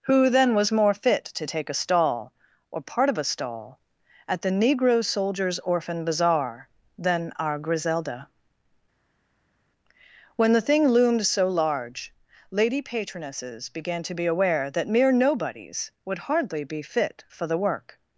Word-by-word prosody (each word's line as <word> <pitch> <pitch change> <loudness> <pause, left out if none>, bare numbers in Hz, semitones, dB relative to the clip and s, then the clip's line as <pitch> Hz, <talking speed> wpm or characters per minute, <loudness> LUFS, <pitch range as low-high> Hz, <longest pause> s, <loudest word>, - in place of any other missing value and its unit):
Who 265 -1 +5
then 260 -2 +5
was 205 0 +3
more 210 -2 +4
fit 240 +5 +1
to 155 - -6
take 155 +1 -5
a 145 - -4
stall, 170 +2 +1 0.4
or - - -6
part 260 +3 0
of 280 - 0
a - - -1
stall 115 -5 -5 0.5
at 180 - -2
the 190 - 0
Negro 235 +3 +3
Soldiers' 195 -3 -1
Orphan 170 -1 -3
Bazaar, 155 -7 0 0.3
than 175 -3 -1
our 150 -2 -2
Griselda? 160 -4 -3 2.1
When 225 0 +4
the 230 - +5
thing 295 +5 +4
loomed 240 -3 +4
so 190 -1 +3
large, 150 -8 -2 0.4
lady 230 +8 +1
patronesses 140 - -7
began 170 +1 -6
to 180 +2 -6
be 170 0 -2
aware 165 -5 +1
that 165 +4 -3
mere 245 +5 +4
nobodies 260 +4 0
would 190 -1 -5
hardly 225 - -2
be 150 +2 -8
fit 235 +11 -3
for 170 - -7
the 165 0 0
work. 200 0 -3
180 Hz, 150 wpm, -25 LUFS, 160-230 Hz, 2.1 s, Who